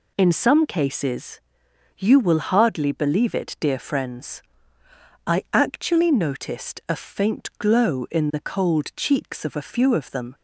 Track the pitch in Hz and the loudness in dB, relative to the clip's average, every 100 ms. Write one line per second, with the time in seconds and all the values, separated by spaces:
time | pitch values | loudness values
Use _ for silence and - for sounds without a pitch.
0 | _ - 180 170 233 302 311 175 139 - | _ 2 2 4 2 4 2 0 -2 -2
1 | 135 123 - - _ _ _ _ _ _ | -4 -4 -10 -20 _ _ _ _ _ _
2 | 190 269 196 160 - 185 226 175 143 143 | 4 4 6 0 2 2 2 2 -4 0
3 | 143 170 247 - - - 151 131 - 143 | 0 0 0 -2 -8 -4 -2 -2 -4 -4
4 | 127 123 - - _ _ _ _ _ _ | -4 -8 -14 -18 _ _ _ _ _ _
5 | _ _ - 170 - 220 285 - - 330 | _ _ -2 -2 0 0 0 -2 0 2
6 | 339 262 156 131 - 120 - - - 165 | 4 2 0 -4 -6 -8 -10 -14 -6 -6
7 | - - 208 202 - _ 208 233 226 131 | -6 -2 -2 -2 -10 _ 2 2 2 -2
8 | - 165 151 147 - - 180 160 - - | -2 -2 0 -2 -6 -2 0 0 -2 -8
9 | - 277 - - 151 151 - - 262 202 | 0 -2 -2 -8 -6 -8 -6 0 2 2
10 | - 131 120 - | -2 -8 -8 -12